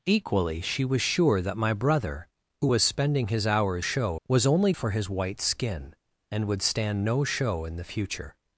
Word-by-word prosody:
Equally 95 - +1
she 105 +8 -1
was 130 -1 0
sure 145 - +3
that 100 +2 -4
my 110 0 +1
brother, 110 - -1 0.3
who 145 - +1
was 120 -7 +4
spending 140 +1 +2
his 110 0 -1
hours 100 -5 +1
show, 100 -4 -1
was 130 0 +4
only 185 +8 +4
for 115 -8 -3
his 105 -1 -2
white 95 0 -4
skin, 85 - -2 0.3
and 105 0 -3
would 100 -2 -2
stand 105 -1 +1
no 120 +7 +1
show 115 - -1
in 80 +1 -9
the 85 - -9
future. 95 +2 -6
105 Hz, 190 wpm, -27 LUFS, 95-130 Hz, 0.3 s, was